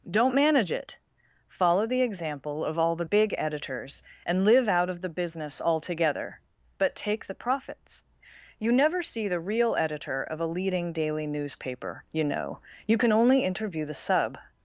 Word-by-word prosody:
"Don't 240 +5 +3
manage 275 - +4
it! - - -5 0.5
Follow 180 +3 +2
the 255 +2 0
example 155 - -3
of 160 +2 -3
all 165 0 +2
the 170 - -3
big 210 +5 +2
editors, 145 -3 -4 0.2
and 180 +2 +1
live 235 +4 +6
out 180 -2 +3
of 180 -1 -5
the 185 - -4
business 160 -4 -3
altogether, 165 -1 -1 0.4
but - - +1
take 210 +1 0
the 195 - -9
profits! 260 +2 -4 0.6
You 230 +2 +1
never 310 +8 +4
see 225 -10 0
the 180 -2 -1
real 225 +7 +1
editor 150 -4 -2
of 155 +3 -6
a 165 - 0
leading 180 0 -2
daily 155 -1 -2
newspaper 145 -3 -6
you 160 -1 0
know, 145 - -3 0.3
you 225 +2 +4
can 230 -1 +4
only 250 +4 +5
interview 185 -4 -3
the 150 - -7
sub. - - +3
175 Hz, 170 wpm, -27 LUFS, 155-220 Hz, 0.6 s, live